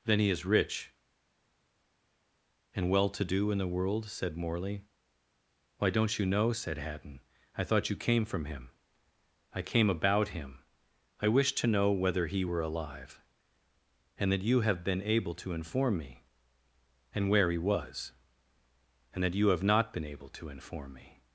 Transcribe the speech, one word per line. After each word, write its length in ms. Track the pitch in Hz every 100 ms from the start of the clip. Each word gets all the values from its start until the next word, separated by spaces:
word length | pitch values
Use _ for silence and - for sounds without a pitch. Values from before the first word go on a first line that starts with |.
"Then 140 | - 107
he 120 | 101
is 140 | 87
rich, 480 | 87 104 - - - _ _ _ _ _ _ _ _ _ _ _ _ _ _ _ _ _ _ 104
and 140 | 90
well 200 | 98 98
to 140 | -
do 260 | 90 95 104
in 80 | 101
the 160 | 92
world? 320 | 90 92 107 110
said 320 | - 92 82
Morley." 480 | 85 85 95 101 - _ _ _ _ _ _ _ _ _
"Why, 120 | 98
don't 300 | 107 110 -
you 80 | 95
know?" 240 | 98 113
said 260 | 113 - 71
Hatton; 440 | 76 76 73 69 _ _ _ -
"I 60 |
thought 260 | 95 107 -
you 60 | 98
came 280 | - 120
from 220 | 107 92 73
him!" 240 | 69 62 _ _ _ _ _ _ _ _
"I 120 | 98
came 260 | - 117 107
about 400 | 85 98 104 104
him. 340 | 80 67 64 _ _ _ _ _ _
I 80 | 107
wished 300 | 123 135 -
to 160 | 117
know 180 | 104 101
whether 360 | 98 92 90 82
he 180 | 95
were 160 | 90 85
alive, 600 | 80 80 78 71 67 - _ _ _ _ _ _ _ _ _ -
and 120 | 98
that 120 | 95
you 180 | 101 123
have 240 | 107 90
been 160 | 87 92
able 340 | 101 113 92 82
to 180 | 92
inform 420 | 85 80 127 135 92
me: 280 | 71 62 _ _ _ _ _ _ _ _ _
and 160 | 107 98
where 200 | 104 87
he 80 | 85
was; 540 | 90 98 - - - _ _ _ _ _ _ _ _ _ _
and 100 | 95
that 100 | 92
you 140 | 95 104
have 160 | 87
not 300 | 98 107 110
been 100 | 85
able 240 | 76 71 69
to 220 | - 78
inform 420 | 71 - 80 67
me." 300 | 65 - - _